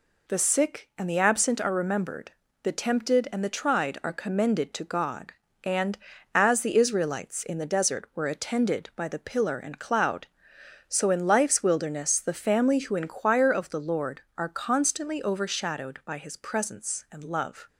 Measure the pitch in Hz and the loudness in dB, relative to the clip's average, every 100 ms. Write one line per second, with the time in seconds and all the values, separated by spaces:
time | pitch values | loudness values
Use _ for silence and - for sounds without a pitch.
0 | _ _ _ 185 - - 302 - - - | _ _ _ 0 2 4 2 0 -18 -6
1 | 180 175 190 220 - 233 - 185 180 202 | -2 2 4 4 0 0 0 -2 0 0
2 | 190 73 - _ _ _ 190 180 233 240 | -2 -8 -14 _ _ _ -4 -2 0 0
3 | 233 247 226 196 196 - 294 233 143 - | 4 4 4 -4 -4 -2 0 0 0 -4
4 | 160 - - 190 233 190 139 - 160 175 | -6 -6 -2 2 2 2 0 -6 -4 -2
5 | 156 120 - _ _ _ 190 185 190 202 | -2 -4 -12 _ _ _ -4 0 0 -4
6 | - - _ 175 208 240 226 220 240 202 | -10 -20 _ 4 4 4 4 4 4 2
7 | 156 131 - - - 165 151 196 190 123 | 0 -2 -8 -10 -6 -6 0 0 2 -2
8 | - - 151 151 - 240 226 147 - - | -8 -4 -4 -4 -2 0 2 0 -4 -8
9 | 165 156 - 247 196 131 - 147 - 233 | -6 -6 -4 -2 0 -2 -8 -14 -2 0
10 | 156 87 - _ _ - - - _ - | 2 -2 -10 _ _ -20 -20 -20 _ 0
11 | 196 180 175 214 285 - 190 160 156 147 | 2 2 4 6 6 4 2 2 0 -4
12 | 147 - - 175 214 214 254 277 269 190 | -2 -2 -2 -4 0 2 4 2 0 -4
13 | 165 - 214 240 269 190 175 160 151 165 | -4 -2 2 4 4 2 -2 -6 -2 -2
14 | 139 135 _ - 170 - - 262 285 - | -2 -6 _ -8 -6 -6 0 2 2 -2
15 | 302 311 208 190 196 - 180 147 135 135 | -6 -4 -2 -2 -2 -4 -4 -6 -8 -12
16 | - 151 156 - - 220 208 - - - | -10 -10 -10 -14 -4 -4 -4 -8 -8 -8
17 | - 156 156 165 139 - - | -10 -16 -6 -4 -4 -8 -20